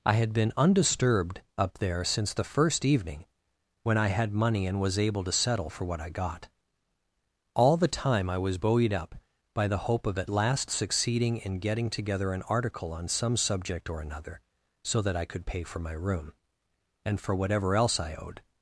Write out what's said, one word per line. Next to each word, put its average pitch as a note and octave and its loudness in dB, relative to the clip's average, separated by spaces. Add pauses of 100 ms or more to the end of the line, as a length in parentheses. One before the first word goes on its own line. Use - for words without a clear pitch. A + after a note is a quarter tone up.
I A2 4
had A2 2
been A2 2
undisturbed B2+ 4 (180)
up F#2+ 0
there F2+ 0
since G#2 -2
the G#2+ -2
first - 2
evening F2 0 (580)
when G#2+ 4
I G#2+ 4
had G#2 2
money G#2+ 2
and F#2+ 0
was G2 2
able G#2 2
to F2+ -2
settle A2+ 0
for - -6
what E2+ -4
I E2 -8
got. F2 -6 (1040)
All C3+ 6
the E3 2
time A2 0
I F#2 0
was F#2 0
buoyed A2 2
up F#2+ -6 (380)
by G#2+ 0
the G2 -2
hope A#2 0
of G2 0
at F#2 -4
last G#2+ 0
succeeding A#2 0
in F#2+ -4
getting A2 -2
together G2 -2
an F#2 -4
article A2 -2
on F2 -8
some A#2+ 0
subject F#2 -2
or D#2+ -6
another, D2+ -12 (440)
so - 0
that G2 0
I E2+ -2
could F2 -8
pay F2 -4
for - -8
my D#2+ -6
room, E2 -4 (720)
and G#2 -2
for - -2
whatever F#2+ 0
else A#2 2
I D#2+ -6
owed. - -14 (200)